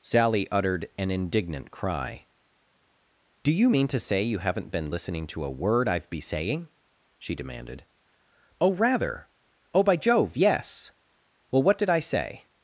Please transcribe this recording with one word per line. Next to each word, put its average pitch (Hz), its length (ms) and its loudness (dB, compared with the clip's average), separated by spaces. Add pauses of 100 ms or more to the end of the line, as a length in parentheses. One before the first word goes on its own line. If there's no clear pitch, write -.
Sally 113 480 2
uttered 95 480 0
an 95 140 -2
indignant 87 580 -2
cry. 69 560 -6 (1160)
"Do 151 100 2
you 226 180 4
mean 135 200 4
to 127 100 -2
say 101 240 0
you 110 160 -2
haven't 92 320 -4
been 80 200 -4
listening 82 400 -4
to 78 160 -6
a 69 60 -4
word 107 380 0
I've 87 220 -2
be 80 100 -6
saying," 104 480 -4 (500)
she - 160 -8
demanded. 65 500 -12 (760)
"Oh, 185 140 4
rather! 175 540 0 (460)
Oh, 196 80 6
by 190 140 4
Jove, 170 400 2
yes." - 560 0 (580)
"Well, 135 120 4
what 196 160 4
did 190 120 0
I 170 100 2
say?" - 460 -2 (180)